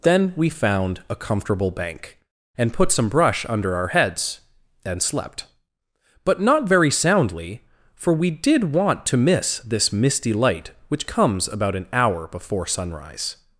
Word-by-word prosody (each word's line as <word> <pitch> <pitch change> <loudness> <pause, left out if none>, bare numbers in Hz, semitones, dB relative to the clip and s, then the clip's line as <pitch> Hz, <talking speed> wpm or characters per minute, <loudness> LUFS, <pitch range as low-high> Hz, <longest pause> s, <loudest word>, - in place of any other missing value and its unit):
Then 185 +2 +4
we 165 +1 +1
found 100 - -1
a - - -4
comfortable 100 -2 -3
bank, 85 -2 -9 0.4
and 120 -1 0
put 190 -1 +2
some 125 - +3
brush 165 +7 +2
under 105 -5 -2
our 90 +1 -2
heads - - +1 0.4
and - - -6
slept. - - -2 0.8
But - - +1
not 275 +3 +4
very 180 -6 +5
soundly, 110 - +1 0.3
for 175 - +1
we 175 +2 +1
did 195 - +1
want 190 +4 +1
to 130 - +2
miss 175 +9 +2
this 110 -3 0
misty 130 +2 +1
light 105 -8 0 0.2
which - - -3
comes 90 -3 +1
about 105 -2 -3
an 95 -2 -7
hour 115 -10 +1
before - - -7
sunrise. 85 -6 -5
120 Hz, 155 wpm, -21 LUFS, -, 0.8 s, very